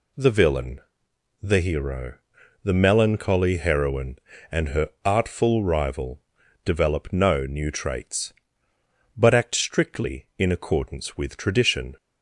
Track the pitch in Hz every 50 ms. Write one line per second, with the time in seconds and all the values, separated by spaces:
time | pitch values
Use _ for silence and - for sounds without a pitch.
0 | _ _ _ - 131 135 110 104 90 76 67 64 64 62 64 - _ _ _ _
1 | _ _ _ _ _ _ _ _ 104 101 104 95 87 92 80 73 69 - 65 64
2 | 64 62 - _ _ _ _ _ - _ _ _ _ 101 92 92 95 95 101 113
3 | 110 110 107 104 - - 95 92 92 92 92 85 - 87 76 71 71 69 67 67
4 | 65 65 64 _ _ _ - - - _ - 82 80 69 69 80 76 - _ _
5 | _ 98 101 113 117 - - - 120 117 117 113 101 90 80 76 73 67 67 -
6 | 65 64 64 - _ _ _ _ _ _ _ _ _ - 85 80 82 76 78 73
7 | _ - - 90 98 98 80 69 67 67 69 73 76 73 - - - 71 64 64
8 | - _ - - - - _ _ _ _ _ _ _ _ _ _ _ _ _ _
9 | _ _ _ 107 113 117 117 120 117 _ - - - - - - - _ - -
10 | 113 - 67 65 - _ _ - 95 90 90 - - - 92 73 65 - - 67
11 | - - - - 71 67 - - - 104 92 120 - - - 69 64 64 69 _
12 | _ _ _ _